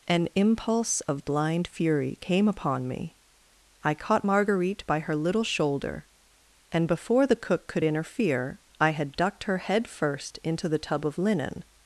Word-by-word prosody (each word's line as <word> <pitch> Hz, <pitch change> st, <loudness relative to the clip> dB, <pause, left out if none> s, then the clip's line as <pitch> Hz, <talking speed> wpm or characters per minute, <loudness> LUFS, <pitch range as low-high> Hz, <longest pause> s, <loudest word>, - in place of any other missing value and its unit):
An 170 Hz, -1 st, +3 dB
impulse 225 Hz, +3 st, +3 dB
of 145 Hz, -1 st, -4 dB
blind 155 Hz, +4 st, 0 dB
fury 150 Hz, -6 st, 0 dB
came 195 Hz, +3 st, +3 dB
upon 135 Hz, -10 st, -1 dB
me. 165 Hz, +6 st, -8 dB, 0.7 s
I 150 Hz, -, +3 dB
caught 215 Hz, +7 st, +1 dB
Marguerite 200 Hz, -1 st, +2 dB
by 150 Hz, +1 st, +1 dB
her 155 Hz, 0 st, -3 dB
little 180 Hz, +9 st, +1 dB
shoulder, 140 Hz, -, -1 dB, 0.7 s
and 165 Hz, 0 st, +2 dB
before 235 Hz, +11 st, +3 dB
the 235 Hz, -, +4 dB
cook 180 Hz, -6 st, -2 dB
could 170 Hz, -3 st, -1 dB
interfere 155 Hz, -, 0 dB, 0.2 s
I 155 Hz, 0 st, +6 dB
had 150 Hz, -3 st, -5 dB
ducked 180 Hz, +4 st, 0 dB
her 190 Hz, -3 st, 0 dB
head 215 Hz, +6 st, 0 dB
first 145 Hz, -2 st, -4 dB
into 165 Hz, +2 st, -2 dB
the 155 Hz, -1 st, +1 dB
tub 150 Hz, 0 st, -3 dB
of 150 Hz, +2 st, -3 dB
linen. 210 Hz, +4 st, -1 dB
165 Hz, 160 wpm, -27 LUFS, 150-200 Hz, 0.7 s, I